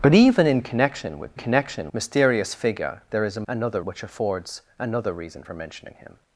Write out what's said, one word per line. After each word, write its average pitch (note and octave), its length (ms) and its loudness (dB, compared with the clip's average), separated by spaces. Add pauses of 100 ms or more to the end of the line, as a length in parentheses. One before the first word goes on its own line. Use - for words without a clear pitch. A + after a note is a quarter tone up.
But C#3+ 140 8
even A#3 320 8
in C3 140 4
connection A#2 580 -2
with - 180 -12
connection A#2+ 580 -2
mysterious A#2+ 640 0
figure F2 560 -4
there G#2+ 160 0
is G2 100 -6
a A2 100 -6
another A2 360 -2
which F2+ 200 -10
affords G2 600 -6 (160)
another A2+ 340 -4
reason E2 300 -10
for - 140 -14
mentioning - 420 -14
him. - 220 -20 (180)